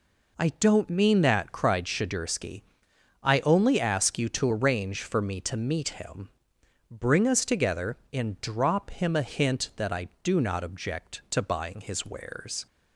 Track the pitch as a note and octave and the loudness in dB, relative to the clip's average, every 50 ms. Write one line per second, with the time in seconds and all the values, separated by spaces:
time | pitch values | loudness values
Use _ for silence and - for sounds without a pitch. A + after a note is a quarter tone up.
0 | _ _ _ _ _ _ _ - E3 D#3+ - _ - G#3+ G#3 G#3+ F#3+ - F3 F#3 | _ _ _ _ _ _ _ 0 0 0 2 _ 4 6 6 6 4 2 0 2
1 | G#3 G#3+ G#3+ G3 E3 C3 A2 G2 E2+ - - - - B2 G2 F2+ F2+ - - - | 4 4 6 6 6 6 4 2 0 -4 -6 0 2 2 2 2 -2 -4 -4 -4
2 | A2 F#2+ G2 F2 E2 - - - - F2+ F2+ G#2 _ _ _ _ _ _ _ _ | -4 -2 -2 -4 -4 -4 -6 -6 -6 -10 -12 -14 _ _ _ _ _ _ _ _
3 | _ _ _ _ - C3+ C#3 C3+ - D3+ D#3+ F#3 G#3 B3+ C#4+ F3 B2 A2+ G2 F#2+ | _ _ _ _ 0 2 2 2 4 4 4 6 6 4 4 2 2 2 2 2
4 | - - - - A#2+ A#2+ - - C#3 B2+ A2+ G#2+ B2+ C#3 C3 G#2+ G2 F#2+ G2 - | 0 0 0 -2 -4 -4 -2 0 0 0 0 2 2 2 2 0 -2 -4 -6 -8
5 | - - - A2 G#2 G2 G2 F#2 - - - A2 A2+ B2+ D#3+ E3 C#3 - - - | -8 -2 -2 -2 -2 -2 -4 -4 -6 -6 -4 -4 -2 -2 -2 -2 -4 -6 -10 -10
6 | - - - G2 G2 - _ _ _ _ _ _ _ _ _ _ _ _ A#2+ G#2+ | -14 -14 -12 -14 -14 -14 _ _ _ _ _ _ _ _ _ _ _ _ -12 -2
7 | A#2+ A#2+ C#3 F3+ A3 C4 B3+ A#3+ - - B3+ F#3 C3+ G2 E2+ E2+ F2 G#2 C3+ _ | 2 4 4 4 4 4 2 2 2 0 0 2 2 0 0 -2 -4 -6 -6 _
8 | _ _ - C3 A#2 A2 G2 - - A#2+ G#2+ A2 B2+ D#3 F#3 G3+ - - - - | _ _ -4 -4 -2 -2 -4 -6 -8 -6 -2 0 0 0 0 -2 -4 -8 -6 -2
9 | F3+ E3+ E3 D#3 C#3+ - - - D3 C3 C3 B2 - - _ - A2 F#2+ F#2 F2+ | -2 0 0 0 -2 -2 0 0 2 2 2 -2 -4 -10 _ -6 -4 -4 -4 -6
10 | F2+ F2 _ _ _ F3 F#3+ F3 B2 G2+ F2 F2 F2 F2 F#2+ - - - E2 D#2+ | -8 -10 _ _ _ 0 2 2 2 2 0 -2 -4 -6 -8 -8 -6 -6 -6 -6
11 | _ _ - - _ _ - - G2 - F2+ D#2+ E2 E2+ F#2+ G#2+ - - F#2+ - | _ _ -18 -18 _ _ -4 -4 -2 -2 -4 -4 -4 -8 -10 -12 -10 -8 -8 -8
12 | - - - - - - - - - - - - - _ _ _ _ _ _ | -8 -8 -12 -12 -12 -12 -12 -12 -12 -10 -10 -10 -12 _ _ _ _ _ _